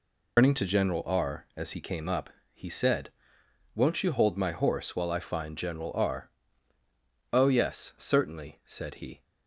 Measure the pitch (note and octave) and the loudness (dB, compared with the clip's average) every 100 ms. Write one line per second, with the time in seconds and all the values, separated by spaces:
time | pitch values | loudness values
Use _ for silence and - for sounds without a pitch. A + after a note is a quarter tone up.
0 | _ _ _ - C3+ C#3 F#2+ G2+ F#2+ E2+ | _ _ _ 4 6 4 2 2 2 0
1 | - F#2 D2 D2 - - E2 E2 - F2 | 0 0 0 -4 -10 -6 -6 -6 -6 -6
2 | D#2+ F2 - - _ _ F2+ - B2+ F2+ | -2 -4 -4 -20 _ _ -6 0 2 0
3 | - _ _ _ _ _ _ G#2 C3+ E3+ | -4 _ _ _ _ _ _ 0 0 2
4 | F#3 C3 G#2+ F#2 F2+ E2 C3+ C#2+ - - | -2 4 2 2 -2 0 0 0 -4 -4
5 | F2 F2 - E2 D#2 D#2 F2 E2 D#2+ G#2 | -2 -2 -2 -6 -4 -6 -6 -4 -6 -2
6 | F#2+ C2+ - _ _ _ _ _ _ _ | -2 -2 -10 _ _ _ _ _ _ _
7 | _ _ _ B2 C#3 B2+ E2+ - - - | _ _ _ 2 4 4 2 -2 -10 -8
8 | - C#3 D#2+ D#2+ D2 - - - D#2 - | 2 2 2 -8 -12 -14 -12 -8 -8 -8
9 | C#2 - _ _ | -12 -12 _ _